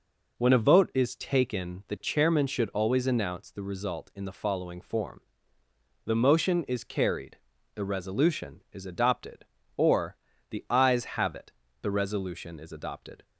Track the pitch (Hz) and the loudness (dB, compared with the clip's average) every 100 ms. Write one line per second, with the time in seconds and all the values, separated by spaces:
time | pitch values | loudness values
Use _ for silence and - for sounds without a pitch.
0 | _ _ _ _ 123 127 113 175 180 131 | _ _ _ _ 4 6 8 6 6 0
1 | 123 - - 135 123 95 90 90 - 107 | -2 -4 -2 0 0 -2 -6 -8 -8 -8
2 | - 151 156 160 139 - 110 104 110 127 | -4 0 2 2 0 -2 -2 0 2 2
3 | 127 123 95 90 - - 98 95 98 82 | 2 0 0 -6 -10 -10 -6 -4 -4 -6
4 | - 98 98 - 104 98 90 87 - 113 | -10 -10 -10 -4 -2 -2 -4 -10 -4 -4
5 | 78 - _ _ _ _ _ _ _ _ | -4 -10 _ _ _ _ _ _ _ _
6 | - 113 131 160 - 175 - 123 - - | -2 2 4 4 4 0 0 -6 -4 0
7 | 113 82 67 - _ _ _ - 98 98 | 0 0 -8 -20 _ _ _ -8 -4 -4
8 | 90 101 160 - 71 78 _ 98 92 87 | -4 0 0 0 -10 -14 _ -12 -10 0
9 | 123 123 - - - _ _ - 160 107 | 0 0 -6 -16 -20 _ _ 0 4 4
10 | 85 - _ _ _ 107 _ 123 131 127 | 0 -8 _ _ _ -10 _ 2 4 2
11 | - - 95 73 - _ _ _ 104 98 | -2 -2 -2 -4 -18 _ _ _ -4 -2
12 | 98 101 92 87 87 80 82 80 82 73 | -2 -2 -4 -8 -10 -12 -12 -10 -8 -10
13 | - - _ | -14 -18 _